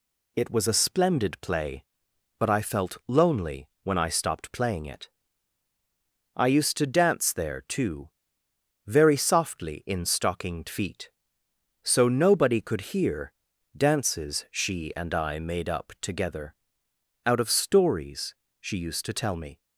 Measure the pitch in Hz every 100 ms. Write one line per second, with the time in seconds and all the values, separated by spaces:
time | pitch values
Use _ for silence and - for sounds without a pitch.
0 | _ _ _ - 120 113 104 107 - -
1 | 185 160 98 - - 85 76 67 _ _
2 | _ _ _ _ 107 104 107 107 92 -
3 | - 131 175 131 80 67 67 _ 92 92
4 | 82 - 92 78 - - 120 90 76 -
5 | - _ _ _ _ _ _ _ _ _
6 | _ _ _ - 123 143 143 - 143 170
7 | 170 - - - 80 67 - - 113 73
8 | 73 _ _ _ _ _ _ _ - 127
9 | 156 143 - 170 160 - 80 76 - 95
10 | 85 - 101 87 92 85 - - 95 -
11 | - _ _ _ _ _ _ _ - -
12 | 123 127 180 196 139 117 - 107 - 196
13 | 143 76 73 _ _ _ _ - 143 151
14 | - - 73 71 - - - 90 76 80
15 | 85 82 78 76 82 87 85 82 - -
16 | - 87 87 76 73 _ _ _ _ _
17 | _ _ 120 120 113 - - 196 175 92
18 | 71 73 - _ _ _ - 98 82 -
19 | - 107 110 87 76 - _